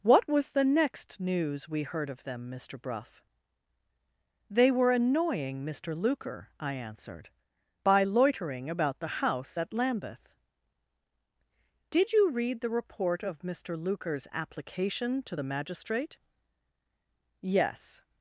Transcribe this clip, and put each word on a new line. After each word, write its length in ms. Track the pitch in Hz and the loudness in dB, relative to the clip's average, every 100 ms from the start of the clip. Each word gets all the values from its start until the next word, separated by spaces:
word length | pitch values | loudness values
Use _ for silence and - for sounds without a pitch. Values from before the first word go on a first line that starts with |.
What 240 | 208 277 - | 8 6 8
was 220 | 294 277 | 0 2
the 140 | 277 | 2
next 560 | 269 294 302 - - - | 4 4 2 -2 -14 -6
news 500 | 185 180 156 143 156 | -2 0 0 -4 -4
we 140 | 156 | -4
heard 260 | 143 165 143 | -2 -4 -6
of 140 | 123 | -8
them, 260 | - 123 123 | -8 -8 -8
Mister 260 | 127 - | -8 -10
Bruff?" 480 | 123 131 113 120 - _ _ _ _ _ _ _ _ _ _ _ _ _ | -8 -6 -6 -8 -20 _ _ _ _ _ _ _ _ _ _ _ _ _
"They 220 | 208 254 | 4 6
were 200 | 254 247 | 6 4
annoying 720 | 247 240 285 339 202 135 135 | 4 4 2 2 0 -2 -4
Mister 320 | 143 147 - | -6 -6 -6
Luker," 540 | 160 214 277 123 113 - _ | -2 -2 -2 -6 -10 -14 _
I 140 | 143 | -6
answered, 560 | 135 113 107 - 82 - _ _ _ _ _ | -6 -8 -10 -12 -14 -16 _ _ _ _ _
"by 200 | 196 196 | 4 6
loitering 640 | 196 208 277 - 160 127 135 | 6 4 4 4 -6 -6 -4
about 320 | 170 147 131 | 0 0 0
the 220 | 165 - | -6 -2
house 380 | 262 131 131 175 | 0 -2 -4 -6
at 160 | 165 | -4
Lambeth." 600 | 220 262 226 123 120 _ _ _ _ _ _ _ _ _ _ _ _ _ _ _ _ _ | -2 0 -2 -6 -12 _ _ _ _ _ _ _ _ _ _ _ _ _ _ _ _ _
"Did 240 | 320 381 | 0 4
you 160 | 440 392 | 4 4
read 320 | 240 240 233 | 2 -2 -2
the 80 | 233 | -2
report 540 | 233 - - 180 175 | -4 -6 -2 0 0
of 200 | 202 160 | -4 -6
Mister 320 | 180 175 - 165 | -6 -6 -6 -4
Luker's 500 | 170 202 170 143 - | -4 -4 -4 -6 -6
application 920 | - 160 - - - 196 - 240 262 | -8 -8 -10 -10 -4 -2 -2 -4 -4
to 120 | - | -4
the 80 | 156 | -6
magistrate?" 800 | 135 139 147 180 - 220 302 - _ _ _ _ _ _ _ _ _ _ _ _ | -4 -4 -6 -10 -6 -6 -6 -12 _ _ _ _ _ _ _ _ _ _ _ _
"Yes." 640 | 185 190 131 - - - _ _ | 0 2 2 -4 -14 -16 _ _